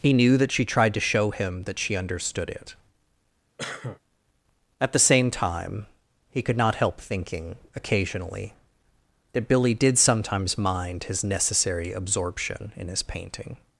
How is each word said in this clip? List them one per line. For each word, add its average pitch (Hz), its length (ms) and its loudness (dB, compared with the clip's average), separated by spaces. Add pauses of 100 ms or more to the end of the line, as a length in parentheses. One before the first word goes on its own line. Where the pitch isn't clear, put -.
He 143 120 6
knew 123 240 8
that 131 140 2
she - 140 0
tried 110 300 2
to 110 40 0
show 104 300 2
him 92 340 -6
that 95 140 -6
she - 180 -2
understood 90 540 -4
it. - 260 -14 (2000)
At 131 140 0
the - 60 4
same 127 300 6
time, 92 560 -4 (440)
he 131 120 -2
could 117 160 0
not 110 180 2
help - 260 0
thinking, 87 540 -6 (200)
occasionally, 98 800 -4 (800)
that 113 160 -2
Billy 127 240 6
did 127 240 4
sometimes 101 600 2
mind 90 480 -2
his - 180 -4
necessary 92 680 0
absorption 98 840 -4
in 95 100 -10
his 92 160 -4
painting. - 540 -10 (220)